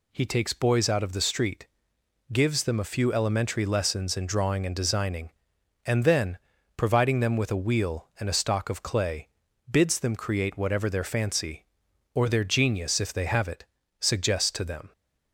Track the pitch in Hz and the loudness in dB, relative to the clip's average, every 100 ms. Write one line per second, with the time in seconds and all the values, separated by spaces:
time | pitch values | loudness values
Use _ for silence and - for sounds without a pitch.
0 | _ - 123 123 110 - 120 120 110 104 | _ -4 0 0 -2 0 2 4 2 0
1 | 98 95 - - 110 90 - _ _ _ | -2 -2 -2 0 -2 -4 -18 _ _ _
2 | _ _ _ 117 151 147 - 113 98 - | _ _ _ 0 2 2 0 -2 -2 0
3 | 123 113 110 110 117 - 98 104 92 98 | 0 2 2 0 0 -2 0 0 0 -2
4 | 95 95 90 101 98 98 92 92 90 104 | -4 -4 -2 0 0 0 -2 -2 0 0
5 | 98 85 82 _ _ _ _ _ - 120 | -2 -4 -10 _ _ _ _ _ 0 2
6 | 127 160 98 90 _ _ _ - 113 117 | 4 4 2 -6 _ _ _ -2 2 4
7 | 123 131 117 113 104 98 98 120 92 82 | 4 2 2 2 0 -2 0 2 0 -4
8 | - - 101 - - 98 - 98 - 113 | -10 -8 -2 -2 0 -2 -2 -8 -2 0
9 | 90 78 - _ _ _ - 135 170 - | 0 -4 -12 _ _ _ 0 2 2 0
10 | 123 110 - 101 98 - 98 101 107 95 | -2 -4 -2 0 0 -2 -2 0 0 -2
11 | 90 113 107 - 82 76 _ _ _ _ | -2 -2 -2 -2 -6 -12 _ _ _ _
12 | _ 127 120 113 98 - 131 101 85 - | _ 0 2 2 2 2 2 0 -2 -2
13 | 101 - 87 120 92 85 - _ _ _ | -2 -4 0 0 -2 -8 -14 _ _ _
14 | - 107 98 95 - - 87 78 95 _ | -2 0 0 0 -2 -4 -8 -8 -14 _
15 | _ _ _ | _ _ _